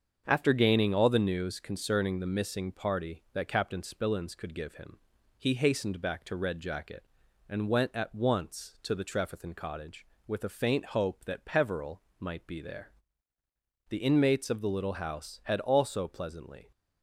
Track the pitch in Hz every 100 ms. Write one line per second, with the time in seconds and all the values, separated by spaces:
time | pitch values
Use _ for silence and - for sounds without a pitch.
0 | _ _ - 147 147 127 113 113 107 98
1 | 117 120 98 90 92 - - 98 - 104
2 | 98 92 90 98 101 101 92 - 104 95
3 | 82 82 _ 95 90 110 - 92 - -
4 | 110 101 87 - 87 82 76 - - -
5 | _ _ _ _ 131 127 147 139 107 90
6 | 90 82 - 92 92 85 85 73 - -
7 | _ _ _ _ - 107 107 120 131 117
8 | - 107 123 110 78 - - _ - 98
9 | 95 104 92 - 85 82 85 76 76 -
10 | _ _ - 107 98 - 120 135 - 113
11 | 98 - - 92 - 156 127 85 73 85
12 | _ _ 87 85 - 82 - - - _
13 | _ _ _ _ _ _ _ _ _ 107
14 | 127 147 139 135 - 113 104 98 98 98
15 | 82 78 - - - 104 - 135 135 104
16 | 87 - 82 80 69 69 - _ _ _